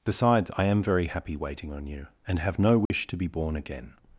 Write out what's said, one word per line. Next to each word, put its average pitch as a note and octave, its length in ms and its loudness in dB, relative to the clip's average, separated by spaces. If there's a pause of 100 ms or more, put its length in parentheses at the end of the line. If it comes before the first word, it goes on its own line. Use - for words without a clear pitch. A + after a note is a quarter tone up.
Besides, A#2 540 4
I F#2 80 2
am G2+ 160 4
very F2+ 260 2
happy D#2+ 300 -6
waiting D2 380 -8
on D2 120 -10
you, C#2+ 200 -10 (200)
and F2+ 120 0
have F2 200 -2
no A2+ 200 6
wish - 300 0
to F#2 100 -6
be F2 100 -2
born D#2 260 -4
again." C2+ 380 -10 (260)